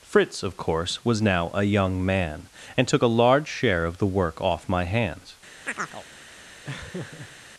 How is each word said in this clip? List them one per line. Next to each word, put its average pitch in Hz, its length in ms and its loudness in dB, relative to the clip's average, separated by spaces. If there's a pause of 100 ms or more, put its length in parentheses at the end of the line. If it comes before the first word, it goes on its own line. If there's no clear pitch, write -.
Fritz, - 380 2
of 98 160 -6
course, - 480 -4
was 113 160 2
now 92 320 2
a 101 80 -2
young 98 420 2
man, 90 460 -2 (260)
and 131 120 2
took 139 160 2
a 117 160 4
large 127 320 6
share 90 360 2
of 85 140 -2
the 104 80 0
work 92 340 0
off 87 280 0
my 90 160 0
hands. 98 520 -4 (2250)